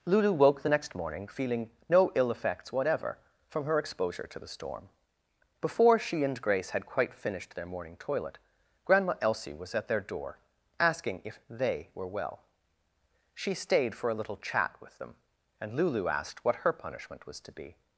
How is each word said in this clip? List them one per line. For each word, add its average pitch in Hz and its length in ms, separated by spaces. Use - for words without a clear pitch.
Lulu 208 240
woke 143 320
the 156 60
next 147 280
morning 85 320
feeling 120 440
no 185 260
ill 127 160
effects 101 400
whatever 135 480
from 147 160
her 151 140
exposure - 520
to - 80
the - 80
storm. - 380
Before 226 380
she 160 240
and 135 180
Grace 98 280
had 95 160
quite - 280
finished - 440
their 87 80
morning 87 340
toilet 101 400
Grandma 185 360
Elsie 110 320
was 87 220
at 107 140
their 110 120
door, 71 380
asking 156 460
if 107 240
they 113 460
were 92 120
well. 92 360
She - 180
stayed 143 400
for - 160
a 110 60
little 107 220
chat - 440
with - 180
them, 60 160
and 107 140
Lulu 127 320
asked 73 380
what - 180
her 165 100
punishment - 540
was - 140
to - 100
be. 71 240